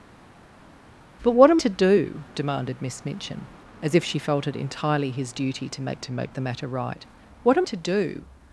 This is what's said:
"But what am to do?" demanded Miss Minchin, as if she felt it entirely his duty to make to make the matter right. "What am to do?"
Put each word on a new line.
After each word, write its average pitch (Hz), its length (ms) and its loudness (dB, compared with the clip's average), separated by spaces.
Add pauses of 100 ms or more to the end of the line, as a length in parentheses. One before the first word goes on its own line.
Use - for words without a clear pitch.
(1200)
"But 240 100 4
what 262 180 10
am 330 100 6
to 320 120 2
do?" 185 540 2 (120)
demanded 135 460 -4
Miss 131 240 -8
Minchin, - 400 -8 (380)
as 151 120 -2
if 170 80 6
she - 160 -4
felt 143 280 -2
it 131 100 -4
entirely 143 540 -2
his 123 240 -6
duty 131 340 -4
to - 140 -10
make 131 200 -8
to - 140 -10
make 123 220 -6
the 135 80 -6
matter 127 260 -6
right. 123 380 -8 (380)
"What 262 140 6
am 370 100 0
to 359 140 -4
do?" 175 460 -2 (300)